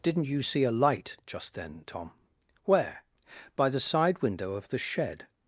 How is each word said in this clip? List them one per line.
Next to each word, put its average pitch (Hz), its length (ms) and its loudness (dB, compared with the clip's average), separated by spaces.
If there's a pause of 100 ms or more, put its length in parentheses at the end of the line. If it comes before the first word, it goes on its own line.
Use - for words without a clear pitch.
"Didn't 165 220 2
you 139 160 -2
see 135 240 2
a 120 60 4
light 127 460 2 (100)
just - 280 -10
then, 82 320 -12
Tom?" 85 260 -10 (520)
"Where?" 156 400 2 (520)
"By 135 120 4
the 131 120 0
side 170 400 2
window 95 340 -2
of 101 140 -8
the 127 100 -2
shed?" - 480 -4 (200)